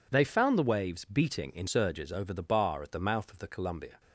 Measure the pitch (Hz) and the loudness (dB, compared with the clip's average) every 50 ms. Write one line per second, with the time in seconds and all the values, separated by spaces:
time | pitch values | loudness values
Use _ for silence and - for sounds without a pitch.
0 | _ - 135 139 147 - - 220 247 277 262 190 147 120 110 104 95 92 85 82 | _ 2 2 2 2 4 4 4 4 4 4 4 4 4 2 2 0 -4 -6 -8
1 | - - 101 143 123 - - - 76 67 - 82 90 90 - 120 107 90 76 69 | -12 0 2 2 2 2 0 -4 -6 -6 -6 -6 -6 0 2 2 2 2 -2 -4
2 | 73 76 87 95 101 90 95 87 87 - 110 110 104 87 78 69 73 - - 82 | -8 -6 -6 -6 -6 -6 -6 -8 -2 0 2 2 2 0 -2 -4 -6 -6 -6 -2
3 | 90 101 110 110 - - - - - - - - 92 90 85 80 71 - - _ | 0 0 0 0 -2 -6 -12 -14 -12 -10 -6 -6 -4 -4 -4 -6 -10 -14 -16 _
4 | _ _ | _ _